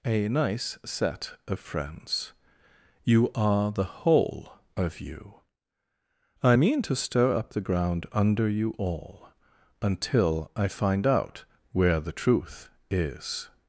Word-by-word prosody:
A 110 -5 +1
nice 130 -3 -1
set - - -3
of - - -4
friends 75 +2 -5 0.7
you 115 +1 +5
are 105 -1 +2
the 95 -2 -4
whole - - +2 0.2
of 85 -3 -3
you. - - -13 1.0
I 125 -1 +8
mean 215 - +5
to 135 -9 -2
stir 125 0 +3
up 110 - -3
the 105 - -3
ground 90 -3 -1
under 105 +1 +2
you 110 +1 -1
all 90 -6 -6 0.5
until 80 -5 +1
I 100 - +1
find 100 +2 0
out 135 - +1 0.3
where 90 -3 +3
the 85 +2 -7
truth - - -1 0.2
is. 85 -8 -3
105 Hz, 125 wpm, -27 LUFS, 90-115 Hz, 1.0 s, I